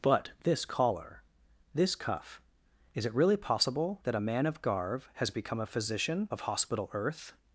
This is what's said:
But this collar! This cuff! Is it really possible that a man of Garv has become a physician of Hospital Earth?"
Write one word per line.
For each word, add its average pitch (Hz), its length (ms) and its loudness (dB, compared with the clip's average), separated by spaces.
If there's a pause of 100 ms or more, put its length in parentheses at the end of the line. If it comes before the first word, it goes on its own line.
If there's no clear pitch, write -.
But - 300 4 (120)
this 165 220 2
collar! 101 560 0 (540)
This 185 200 2
cuff! - 460 -6 (540)
Is 104 100 0
it 113 80 -2
really 180 240 4
possible 156 680 0
that 120 120 0
a 107 60 0
man 113 260 0
of 156 160 -2
Garv 101 520 -2
has - 160 -2
become 113 300 -4
a 110 60 -2
physician 120 640 -2
of - 120 -4
Hospital 104 500 -2
Earth?" 117 400 -4 (220)